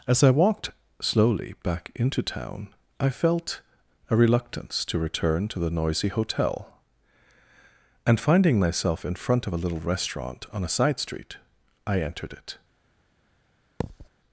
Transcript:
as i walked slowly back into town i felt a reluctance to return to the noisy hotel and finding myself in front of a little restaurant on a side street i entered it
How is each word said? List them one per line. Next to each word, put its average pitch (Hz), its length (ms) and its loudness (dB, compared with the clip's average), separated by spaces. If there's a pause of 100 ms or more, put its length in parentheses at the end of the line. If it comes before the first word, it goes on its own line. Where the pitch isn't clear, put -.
as 127 160 4
i 135 80 8
walked 175 400 2 (280)
slowly 104 640 2
back 87 320 -4
into 120 280 0
town 62 500 -8 (260)
i 135 100 2
felt 165 520 0 (480)
a 120 60 4
reluctance - 680 2
to - 140 -2
return 80 500 0
to 95 100 -6
the 85 120 0
noisy 80 380 0
hotel - 720 -4 (1300)
and 120 140 4
finding 165 400 4
myself 85 460 0
in 87 100 -4
front 123 320 -2
of 90 80 -4
a 85 40 -2
little 85 220 -2
restaurant 76 720 -6
on 101 120 -4
a 85 60 -4
side 135 300 0
street - 380 -12 (480)
i 98 160 0
entered 78 320 -6
it - 260 -16 (1700)